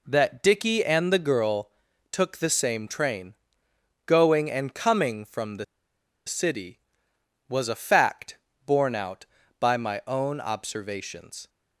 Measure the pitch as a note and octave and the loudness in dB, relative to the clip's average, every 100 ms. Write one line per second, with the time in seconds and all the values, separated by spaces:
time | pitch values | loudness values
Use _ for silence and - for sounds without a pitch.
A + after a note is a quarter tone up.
0 | - C#3+ C3+ B2+ G3 G#3 A3+ A3+ D#3 D#3+ | 0 2 2 2 2 2 2 0 2 0
1 | F3+ F#3 D3 B2+ G#2+ G#2 - _ _ _ | 2 0 2 0 2 -2 -6 _ _ _
2 | _ - F3+ - E3 - B2+ A2+ G#2+ - | _ -2 -2 -2 -2 0 0 -2 -8 -4
3 | D3 G#2 F#2 - _ _ _ _ _ _ | -4 -4 -10 -20 _ _ _ _ _ _
4 | - E3 E3 D3+ D3+ B2+ C#3 - A#3 A3 | 2 6 6 4 2 -4 -6 -2 0 2
5 | C#3 G#2+ G#2+ - G#2+ G#2 G#2+ _ _ _ | 0 -2 -10 -8 -8 -8 -12 _ _ _
6 | _ _ - - F3 B2+ F2+ - _ _ | _ _ -10 -4 -2 -4 -10 -16 _ _
7 | _ _ _ _ _ C3 A2+ A2 - F#3+ | _ _ _ _ _ -4 -2 -6 4 4
8 | B2 - - - _ _ - C#3+ C3+ A2 | 4 -2 -20 -20 _ _ 0 2 2 -2
9 | F#2 F#2+ - _ _ _ A#2+ A#2+ A2+ G2+ | -6 -10 -18 _ _ _ 2 2 -2 -6
10 | - C3 C#3 D3 - G#2+ - A2 G2+ G2+ | -4 -4 -2 -4 -6 -6 -6 -10 -8 -8
11 | - E2 E2+ - - _ _ _ | -10 -16 -16 -18 -20 _ _ _